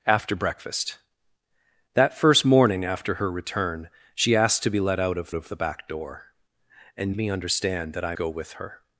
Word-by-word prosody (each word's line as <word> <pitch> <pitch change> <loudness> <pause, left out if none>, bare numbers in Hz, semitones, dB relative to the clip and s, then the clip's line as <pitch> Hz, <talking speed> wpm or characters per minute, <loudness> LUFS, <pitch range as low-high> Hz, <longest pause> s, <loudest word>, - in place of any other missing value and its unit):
After 105 -1 +3
breakfast - - -4 1.0
that - - +4
first 155 -2 +7
morning 130 -8 +6
after 90 0 -3
her 100 - -2
return, 90 -2 -5 0.3
she 120 0 +4
asked 110 -1 +4
to 115 - +1
be 105 - 0
let 95 -1 0
out 90 -1 -1
of 85 -1 -7
of 80 -1 -7
the - - -9
back - - -5
door, 80 0 -11 0.6
and 100 0 -3
me 110 0 -3
understand 90 -3 -2
that - - -6
I 85 - -4
go 80 - -4
with 80 0 -9
her. - - -13
95 Hz, 180 wpm, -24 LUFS, 85-105 Hz, 1.0 s, first